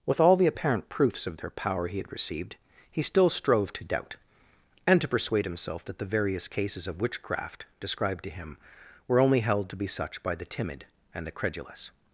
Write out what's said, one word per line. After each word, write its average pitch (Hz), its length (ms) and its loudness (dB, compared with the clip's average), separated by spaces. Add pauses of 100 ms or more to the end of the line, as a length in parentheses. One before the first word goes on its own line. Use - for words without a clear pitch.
With 143 140 2
all 175 160 8
the 180 120 4
apparent 135 420 0
proofs - 380 0
of 82 100 -6
their 87 120 -8
power 92 380 -2
he 98 120 -4
had - 140 -6
received, - 440 -6 (340)
he 156 120 -4
still 185 280 4
strove 107 440 2
to - 100 -8
doubt, - 320 -4 (720)
and 180 160 6
to 170 60 -4
persuade 110 380 2
himself 85 380 -6
that - 140 -10
the 104 80 -6
various 98 420 0
cases 98 400 -4
of 87 120 -8
witchcraft - 680 -6 (140)
described 98 440 -2
to - 60 -8
him 80 280 -12 (500)
were 123 120 6
only 135 200 6
held 104 300 2
to 95 60 -8
be 95 120 -4
such - 340 -6
by 90 120 -2
the 85 120 -8
timid 76 400 -6 (280)
and 82 120 -6
the 78 60 -8
credulous. - 600 -6 (220)